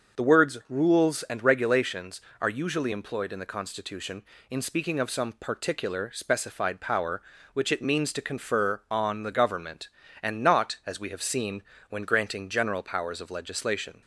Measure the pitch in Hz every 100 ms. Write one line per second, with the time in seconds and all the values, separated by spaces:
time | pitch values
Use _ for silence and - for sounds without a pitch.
0 | _ - 123 160 151 120 - 127 165 170
1 | 160 151 - 117 123 135 117 127 123 95
2 | 90 - - - 110 113 170 160 127 104
3 | - 110 98 98 92 107 92 - - 95
4 | - 98 - - _ 131 - 170 165 151
5 | 123 - 120 - - 113 - - 101 92
6 | 110 - - 123 110 - 95 92 - 107
7 | 85 92 - - - 135 131 151 131 151
8 | 147 - - 135 - 113 101 104 _ 110
9 | 107 104 107 101 120 92 82 76 - _
10 | - - 110 110 143 151 110 - - 90
11 | 101 95 - 131 107 98 _ - _ 104
12 | 101 113 104 101 98 110 113 95 - 92
13 | 87 87 87 90 85 - 120 101 - -